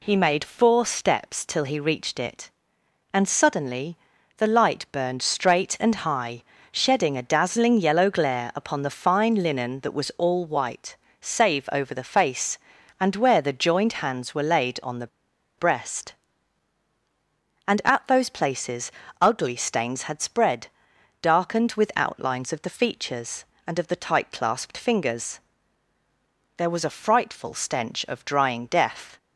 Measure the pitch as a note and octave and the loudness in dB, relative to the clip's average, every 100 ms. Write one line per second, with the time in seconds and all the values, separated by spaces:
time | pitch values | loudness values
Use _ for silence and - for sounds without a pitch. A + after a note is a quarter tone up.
0 | - G3+ E3 D3+ - - A#3+ A#3+ A#3 - | 2 2 4 2 -4 4 6 6 0 -2
1 | - B2 - - - E3+ C3+ D3+ D3 D#3 | 0 0 -2 -10 -4 -4 -2 -2 -2 -2
2 | - - A#2+ - - _ _ _ _ _ | -6 -6 -8 -8 -20 _ _ _ _ _
3 | _ G3 G3 - D4+ G3+ C#3 B2 D3+ E3 | _ 0 0 4 2 2 -6 -6 -8 -12
4 | _ _ _ _ A3 A#3 G3+ - - C#3 | _ _ _ _ 2 4 4 0 -8 -4
5 | B2+ B2+ - - F#3 F3+ F#3+ - A3+ G#3 | -4 -2 -4 2 4 4 2 0 0 0
6 | E3 C#3 A#2 A#2+ _ _ _ - - C4 | -2 -4 -4 -10 _ _ _ -2 2 2
7 | D#3 C3+ B2 D3+ F3+ A#3 A#3 A#3 D#3+ D#3+ | 2 -2 0 2 2 2 4 4 4 4
8 | G3 F#3+ D3 B2 A#2+ C#3+ - D3 C#3+ - | 4 2 0 0 -6 -10 -6 -4 -4 0
9 | F#3 F#3+ A3+ A3 E3+ C3+ A#2+ C3+ - C#3+ | 2 2 2 2 0 -2 -4 -6 -6 -6
10 | C#3 - F3 F3+ E3 D3 B2+ - - - | -6 -2 0 0 -2 -2 -2 -8 -18 -20
11 | _ _ - - A3 C#3+ - C#3+ C3+ B2+ | _ _ -10 2 2 2 -2 -4 -4 -8
12 | B2+ G3+ D#3 B2+ - - _ _ _ _ | 0 2 2 -2 -6 -8 _ _ _ _
13 | F#3+ G3 B3+ G3 C#3 C3+ E3+ F3 A3+ - | -2 2 4 4 2 0 0 2 2 0
14 | C#3+ B2+ B2 D3+ D3 E3 B2 - B2+ A#2+ | -4 -6 -6 -4 0 2 0 -6 -10 -8
15 | A#2+ _ _ _ _ _ E3+ B2+ - - | -10 _ _ _ _ _ 0 0 -4 -10
16 | - _ _ _ _ _ _ _ _ _ | -10 _ _ _ _ _ _ _ _ _
17 | _ _ _ _ _ _ - G#3 - C4 | _ _ _ _ _ _ -2 2 2 2
18 | - C4 B3 - D3 C3 - A#2+ - - | 4 2 2 -2 -2 -2 -8 -8 -10 -14
19 | - - F#3+ A3 C#3+ A#2+ - B2 A#2 B2+ | -20 2 2 4 -4 -2 -4 -2 -2 -6
20 | - D3+ - - G#3+ A#2+ - _ _ _ | -8 -6 -4 2 2 0 -8 _ _ _
21 | _ _ E3 E3 F#3 A3+ A#3 - G#3+ - | _ _ 2 2 2 0 0 0 0 0
22 | - - C3 B2+ B2+ D#3 F3 - A#3 - | -2 -2 -4 -4 -6 -6 -8 -2 -2 -2
23 | - B2 A#2 - - _ - E3+ E3+ F3 | -8 -8 -8 -12 -16 _ -6 -4 -4 -6
24 | - D#3 - - A2+ B2 - - - A3 | 0 0 0 -4 -2 -2 -8 -6 -2 0
25 | C3 A#2 - - _ _ _ _ _ _ | 0 -4 -8 -12 _ _ _ _ _ _
26 | _ _ _ _ _ - E3+ E3+ D#3+ - | _ _ _ _ _ -4 -2 -2 -4 -4
27 | - A#3 - - - - - C3+ A2+ - | 2 2 2 -10 -10 -8 -4 -4 -4 -8
28 | - B2+ - C#3+ C3+ A#2 A#2+ F3 A#2+ - | -8 -10 -2 0 2 0 0 2 2 -2
29 | - - _ | -18 -20 _